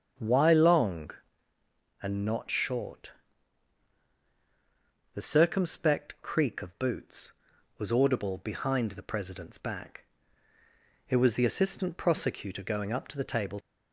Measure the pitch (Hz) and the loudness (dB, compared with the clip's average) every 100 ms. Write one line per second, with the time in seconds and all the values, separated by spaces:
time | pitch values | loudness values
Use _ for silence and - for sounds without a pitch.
0 | _ _ 110 127 160 160 165 170 107 85 | _ _ 0 4 6 6 8 6 2 -2
1 | 78 - _ _ _ _ _ _ _ _ | -10 -14 _ _ _ _ _ _ _ _
2 | 98 101 101 113 - - - 123 101 - | -6 -4 -2 -4 -4 -4 -2 -4 -6 -12
3 | - - _ _ _ _ _ _ _ _ | -20 -20 _ _ _ _ _ _ _ _
4 | _ _ _ _ _ _ _ _ _ _ | _ _ _ _ _ _ _ _ _ _
5 | _ - - 151 170 190 175 - 160 147 | _ -8 2 4 4 2 -2 0 0 0
6 | - - - - 139 - - _ 127 98 | -4 -16 -4 0 0 -2 -12 _ -2 -2
7 | - - - _ _ _ _ _ 98 120 | -8 -16 -16 _ _ _ _ _ 0 2
8 | 135 127 101 92 - - 135 135 110 90 | 4 2 -2 -4 -6 -4 -2 0 0 -4
9 | - 107 92 92 82 - 120 95 - - | -6 -6 -6 -10 -12 -10 -8 -8 -10 -18
10 | _ _ _ _ _ _ _ _ _ _ | _ _ _ _ _ _ _ _ _ _
11 | _ 127 127 113 120 - 190 - 180 165 | _ 4 4 4 0 2 0 0 -6 -2
12 | - 165 - - 98 92 95 104 101 117 | 0 2 0 -4 -10 -8 -4 -4 -2 -4
13 | - 139 131 117 98 101 _ _ _ | -6 -8 -4 -2 -4 -8 _ _ _